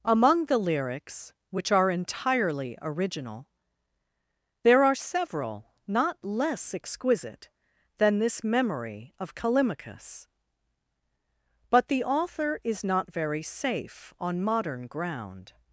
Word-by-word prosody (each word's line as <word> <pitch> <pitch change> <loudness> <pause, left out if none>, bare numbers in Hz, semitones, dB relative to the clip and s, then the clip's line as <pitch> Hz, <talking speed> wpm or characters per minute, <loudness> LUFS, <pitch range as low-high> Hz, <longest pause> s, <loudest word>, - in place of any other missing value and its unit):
Among 250 +9 +6
the 280 -4 +3
lyrics 145 - -4 0.2
which 190 +2 -3
are 190 -1 +6
entirely 175 - -1
original, 150 - -5 1.1
there 250 +3 +9
are 270 0 +6
several 115 - -5
not 245 +11 +1
less 235 +11 -2
exquisite 250 -3 -2 0.5
than 210 -1 +4
this 230 +1 0
memory 140 - -2
of 190 -2 -9
Callimachus. 235 - -2 1.4
But 245 +1 +5
the 265 -4 +1
author 305 +2 -1
is 225 -3 -3
not 185 -1 0
very 155 -3 -3
safe 250 - -5
on 180 0 -3
modern 180 - -2
ground. 120 - -8
195 Hz, 105 wpm, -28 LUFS, 150-250 Hz, 1.4 s, there